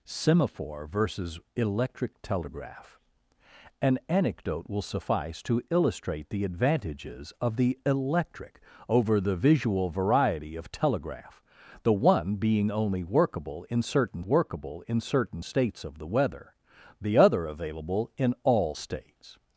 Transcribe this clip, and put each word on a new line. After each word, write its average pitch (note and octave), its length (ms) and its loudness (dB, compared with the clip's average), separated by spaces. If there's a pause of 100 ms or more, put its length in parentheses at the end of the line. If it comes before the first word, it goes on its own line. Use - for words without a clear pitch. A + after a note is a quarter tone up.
SEMAPHORE D2+ 800 0
versus F2 520 -2 (160)
ELECTRIC A2+ 680 -2
TELEGRAPH. - 760 -6 (840)
An C3 160 4 (100)
anecdote A2 580 0
will G2+ 140 -2
suffice E2+ 640 -4
to A#2+ 260 0
illustrate G#2 600 0
the G2+ 140 -2
advantages E2+ 960 -4
of A#2 160 -2
the B2+ 300 2
electric C#3 760 -2 (280)
over G#2+ 320 4
the G2 140 0
visual G2+ 540 2
variety F#2 680 0
of D#2+ 160 -10
telegraph D#2 720 -4 (400)
the A#2 100 4
one G#2 420 2
being G#2 360 2
only G2+ 320 0
workable F2 680 -2
in A#2+ 120 2
certain A2+ 420 0
workable F2 680 -2
in A2+ 120 0
certain A#2 420 -2
states - 440 -2
of D2 140 -12
the D2+ 80 -10
weather; G2+ 480 -2 (440)
the G#2 180 2
other C3 280 6
available D#2 720 -6
in B2 160 2 (100)
all F#2+ 320 2
states. - 640 -12 (180)